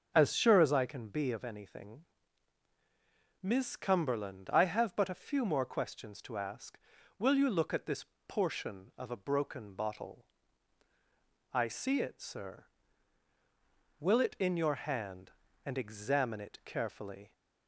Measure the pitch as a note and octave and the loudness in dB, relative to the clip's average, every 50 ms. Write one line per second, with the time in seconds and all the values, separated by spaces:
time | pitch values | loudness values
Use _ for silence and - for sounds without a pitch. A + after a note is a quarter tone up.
0 | _ _ _ E3 D3 - - - - A#3 G#3+ F#3 E3 B2+ C#3+ C3+ C3 A#2+ - C3 | _ _ _ 4 4 6 2 2 6 8 8 8 8 6 4 2 0 0 -4 -10
1 | A2+ G#2+ - D#3 D3 B2+ A#2 G#2 - A#2+ G#2+ G#2 G2+ - _ - G2 G#2 A2 D3 | -10 -4 -4 -2 0 0 -2 -2 -4 -8 -8 -8 -12 -12 _ -14 -12 -12 -14 -16
2 | E3+ _ _ _ _ _ _ _ _ _ _ _ _ _ _ _ _ _ _ _ | -18 _ _ _ _ _ _ _ _ _ _ _ _ _ _ _ _ _ _ _
3 | _ _ _ _ _ _ _ _ - F#3 A#3 C4+ B3+ - - - - - F#3+ F3+ | _ _ _ _ _ _ _ _ -2 0 0 0 0 -2 -8 -6 2 2 4 4
4 | D#3+ C3 A#2+ A2 G#2 G2 F#2+ F#2+ F#2+ - - D#3 F#3 E3+ E3+ G#3+ A#3+ G3 _ - | 4 2 0 0 0 -4 -6 -8 -6 2 4 4 4 4 2 0 0 0 _ 0
5 | G3 F3+ F3+ - - - - C#4 B3 G3 D#3+ C#3 C3 - - D3+ B2+ - - - | 0 0 -2 -10 -6 -4 -2 0 0 2 2 0 0 0 0 -2 -2 -2 -6 -12
6 | - G#2+ G2+ - - - A#2 G2+ G2 F#2+ G#2+ - - - - _ _ _ - - | -12 -12 -14 -14 -10 -6 -4 -4 -4 -4 -6 -10 -14 -18 -18 _ _ _ -20 -20
7 | - - _ _ G3+ C4 C#4+ C4+ C#4 C4+ G3+ E3+ D#3 - - D3+ - - C#3+ - | -20 -20 _ _ 2 2 4 4 2 2 2 0 0 0 -2 -4 -2 -4 -6 -6
8 | - _ _ _ _ - - A3 F#3+ D#3 - - - A#2+ G2+ F#2+ F#2+ - _ - | -6 _ _ _ _ -6 0 0 0 0 0 -4 -6 -8 -10 -10 -16 -18 _ -10
9 | C3 A2 A#2+ G2+ - - C#3+ C#3+ D3 - - B2+ G#2+ G2+ F#2+ F#2+ A2 G#2+ G#2+ - | -6 -6 -6 -6 -2 0 0 0 0 -2 -6 -10 -10 -10 -6 -4 -4 -4 -4 -6
10 | - F#2+ - B2 - _ _ _ _ _ _ _ _ _ _ _ _ _ _ _ | -10 -12 -12 -16 -20 _ _ _ _ _ _ _ _ _ _ _ _ _ _ _
11 | _ _ _ _ _ _ _ _ _ _ - B2+ A#2+ A#2 - - - C4 C#4 C#4+ | _ _ _ _ _ _ _ _ _ _ 0 0 0 0 -2 -6 -2 -2 0 0
12 | E3+ - - _ - - - A2 G2 F#2+ - - - _ _ _ _ _ _ _ | 0 -4 -6 _ -16 -12 -10 -8 -8 -8 -10 -12 -20 _ _ _ _ _ _ _
13 | _ _ _ _ _ _ _ _ _ _ _ _ _ _ _ _ _ _ _ _ | _ _ _ _ _ _ _ _ _ _ _ _ _ _ _ _ _ _ _ _
14 | C#3+ F3 G#3+ B3 B3+ - - _ F#3 F#3 F3+ E3+ E3 D#3 C#3+ - - D3+ C#3 A#2 | 0 2 4 4 2 0 0 _ 0 2 2 2 2 2 0 0 -2 -2 -2 0
15 | G#2+ G2 F#2 F#2 F#2 - - _ _ _ _ _ _ C#3+ B2+ C3 A2 G#2 A2 G#2 | -2 -4 -8 -10 -14 -18 -20 _ _ _ _ _ _ -4 -4 -2 -4 -4 -8 -10
16 | G#2 A2 C#3 C#3+ C3 A#2 A2 G#2 G#2 F#2 - - _ - - C#3+ A#2 G#2+ - - | -2 2 2 2 2 2 -2 -6 -6 -10 -12 -18 _ -8 -4 -2 -2 -4 -4 -8
17 | G#2+ G2 G2 G2 G2+ G2+ _ _ _ _ _ _ _ | -10 -10 -10 -12 -14 -20 _ _ _ _ _ _ _